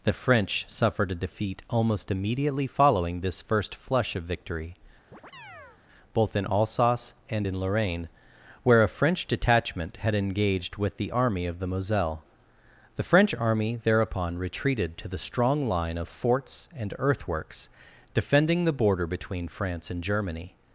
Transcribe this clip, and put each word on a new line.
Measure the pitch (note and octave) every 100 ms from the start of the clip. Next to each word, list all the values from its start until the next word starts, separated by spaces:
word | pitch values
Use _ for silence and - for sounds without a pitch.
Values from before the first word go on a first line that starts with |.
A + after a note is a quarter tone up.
The | -
French | G2 - B2 F#2+ - -
suffered | - A2 - F#2+
a | F2
defeat | F#2 - G2+ F#2 -
almost | A#2 A2+ G#2 -
immediately | F#2+ G2+ B2 C#3+ C3+
following | C3+ - C#3+ G2+ F2 F2
this | F#2 -
first | - G#2+ F#2+
flush | - - C3 G#2+
of | F#2+
victory, | E2 F2 - E2 E2 - - - _ - - B5 G5+ E5 D5 - _ - -
both | - G#2+
in | G#2
Alsace | G2 G2+ A2+ - A#2+ A#2+ - - -
and | A2
in | G2 F#2
Lorraine, | F#2+ G#2+ G2+ E2+ E2 _ - - - -
where | B2+ A#2
a | G#2+
French | - D3+ F3 -
detachment | A#2 - A#2 - - F2 -
had | A2+
engaged | G#2 G2 F#2+ G#2 F#2+ - -
with | G2+ -
the | G2
Army | A#2+ B2+ F#2 F2
of | E2+
the | F#2
Moselle. | F#2 F#2+ G#2+ E2 D#2 - _ _ _ - - - -
The |
French | - F3+ G#3
army | C#3+ A#2 A2 A2 A#2
thereupon | A2+ A2 A2 G2 F2 F2
retreated | F2+ - C3+ B2 E2+ E2
to | F#2+
the | F#2
strong | - - B2 D3 C3
line | F2 E2 E2+
of | E2
forts | - B2 C3 - - -
and | D3+ G#2 -
earthworks | C3+ C#3 - D#2+ - - - - - - -
defending | - - C#3+ D#3 F3
the | E3+
border | C3+ G#2+ F#2 E2+
between | F2+ - F2+ E2+
France | - G2 F2 -
and | F2
Germany. | F2+ G#2 G2 D#2+ F2 _ _